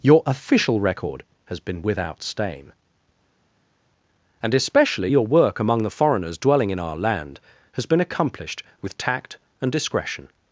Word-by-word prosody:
Your 150 +4 +8
official 135 - +2
record 95 -3 -3 0.2
has - - -9
been 90 -2 -8
without 95 -7 -3
stain; 70 0 -6 1.7
and 115 +2 -1
especially 275 - +3
your 140 -5 +4
work 155 -1 +4
among 110 +1 +2
the 105 - -5
foreigners 95 - +1
dwelling 135 -7 +3
in 90 - -4
our 80 -2 -6
land 85 -10 -3 0.3
has - - -5
been 165 +2 +3
accomplished 180 - -3 0.2
with - - -9
tact - - -3 0.2
and - - 0
discretion. - - -3
110 Hz, 145 wpm, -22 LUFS, 90-140 Hz, 1.7 s, Your